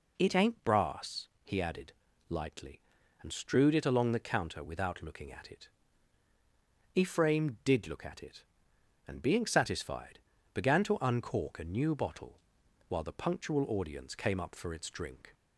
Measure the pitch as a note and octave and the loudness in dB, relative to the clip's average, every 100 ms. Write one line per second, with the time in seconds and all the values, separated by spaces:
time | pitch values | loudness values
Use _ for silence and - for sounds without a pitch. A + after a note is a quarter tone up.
0 | _ - F#3+ F#3 A3 A3+ - G#2+ D#2+ - | _ 0 4 6 4 2 4 4 4 -4
1 | - - - _ - F#2+ E2+ - - _ | -10 -12 -14 _ -4 -2 -2 -4 -12 _
2 | _ _ _ E2 D2+ - C2+ - _ _ | _ _ _ -6 -6 -10 -16 -18 _ _
3 | _ _ E2+ - - B2 D3 D#3 C#3+ B2 | _ _ -12 -10 2 4 6 4 2 2
4 | A#2+ A2+ - A2+ E2 - D2 D#2+ F#2+ F2 | 2 0 0 -2 -2 -8 -10 -4 -4 -4
5 | D#2+ - D2 C2 - - - _ _ _ | -10 -12 -14 -14 -16 -20 -20 _ _ _
6 | _ _ _ _ _ _ _ _ _ - | _ _ _ _ _ _ _ _ _ 2
7 | F3+ - D#3 D#3 D#3 A2 - C3 E2 D2 | 2 4 4 4 0 0 2 2 2 -10
8 | D2+ - D2 - _ _ _ _ _ _ | -10 -14 -16 -18 _ _ _ _ _ _
9 | - C#2 C3 G#3+ A3 D#3+ B2+ F#2 - B1+ | -14 -2 2 2 4 2 2 -2 -4 -8
10 | B1 - _ _ _ - B2+ D#3 G#3 G#3 | -10 -20 _ _ _ 0 4 4 4 0
11 | C3 A#2+ - A2+ D2 - D#2+ G2+ D#3 C#3+ | 2 0 0 -4 -4 -8 -6 -2 0 0
12 | G2+ - - - _ _ _ _ _ E2+ | -4 -6 -16 -16 _ _ _ _ _ -4
13 | D#2+ - F3 F3+ - D3 C#3 G#2 D#2+ C#2 | -4 -2 -2 -2 -2 0 0 -2 -2 -8
14 | C2 - A2 F#2 E2 - F2 D#2+ - - | -12 -4 -2 -2 -4 -8 -8 -8 -10 -8
15 | D#2 B1+ - _ _ | -10 -10 -20 _ _